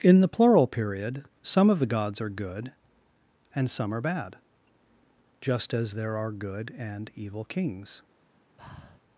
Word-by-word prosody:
In 185 Hz, -1 st, +11 dB
the 190 Hz, -, +7 dB
plural 230 Hz, -, +7 dB
period 115 Hz, +3 st, -5 dB, 0.2 s
some 195 Hz, +2 st, +6 dB
of 210 Hz, -, +4 dB
the 135 Hz, -, +1 dB
gods 105 Hz, -3 st, -2 dB
are 110 Hz, -2 st, -4 dB
good 100 Hz, +4 st, -9 dB, 0.8 s
and 130 Hz, -2 st, -1 dB
some 105 Hz, -2 st, -2 dB
are 115 Hz, -, -4 dB
bad, 165 Hz, +3 st, -4 dB, 1.1 s
just 125 Hz, -2 st, -1 dB
as 115 Hz, -3 st, -2 dB
there 110 Hz, 0 st, -5 dB
are 110 Hz, 0 st, -4 dB
good 105 Hz, +3 st, -9 dB
and 110 Hz, -3 st, -10 dB
evil 105 Hz, +1 st, -9 dB
kings. 110 Hz, -, -6 dB
110 Hz, 145 wpm, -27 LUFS, 105-135 Hz, 1.1 s, In